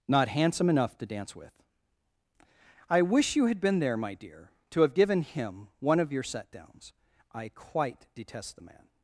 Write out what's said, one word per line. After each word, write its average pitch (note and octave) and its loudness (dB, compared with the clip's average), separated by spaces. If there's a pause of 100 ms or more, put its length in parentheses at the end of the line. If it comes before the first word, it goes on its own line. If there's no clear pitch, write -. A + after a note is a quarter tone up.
Not C3+ 4
handsome E3 0
enough C3+ 0
to - -10
dance G#2 -10
with! D#2 -18 (1400)
I F3 6
wish A3 2
you D4 4
had A3+ -2
been G3 2
there, B2+ 0
my A2 -6
dear, E2 -18 (200)
to E3 2
have C#3 4
given F#3+ 4
him G#2+ -8 (100)
one D#3 2
of D3+ -2
your C3 -4
set - -10
downs. - -20 (400)
I A2+ -10
quite - -6
detest - -14
the - -20
man." - -20 (140)